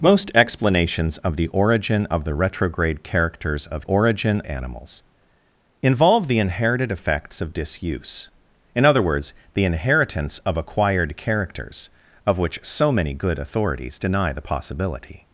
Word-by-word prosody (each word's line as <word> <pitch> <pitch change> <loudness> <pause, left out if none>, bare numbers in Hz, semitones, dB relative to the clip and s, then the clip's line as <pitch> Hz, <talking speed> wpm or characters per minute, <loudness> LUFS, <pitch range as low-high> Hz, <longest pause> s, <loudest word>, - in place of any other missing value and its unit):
Most 195 +3 +6
explanations 90 -9 +3
of 90 -5 -3
the 85 - 0
origin 105 +1 +2
of 85 -3 -2
the 75 - -4
retrograde 85 -3 -1
characters 85 -4 -2
of - - -9
origin 105 +1 +2
animals 65 -4 -8 0.8
involve 165 - +5
the 120 -3 +2
inherited 115 +5 0
effects 95 - -3
of - - -6
disuse, - - -3 0.4
in 120 +3 +4
other 145 -5 +7
words, 70 -4 -2 0.2
the 100 - +2
inheritance 80 -3 +1
of - - -3
acquired 95 -7 0
characters, 105 -1 -4 0.3
of 100 -3 +2
which 85 -4 -2
so 150 0 +4
many 85 - 0
good 70 - -3
authorities 70 - -4
deny 95 -4 0
the - - -10
possibility. 95 -2 -6
95 Hz, 135 wpm, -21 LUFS, 80-110 Hz, 0.8 s, other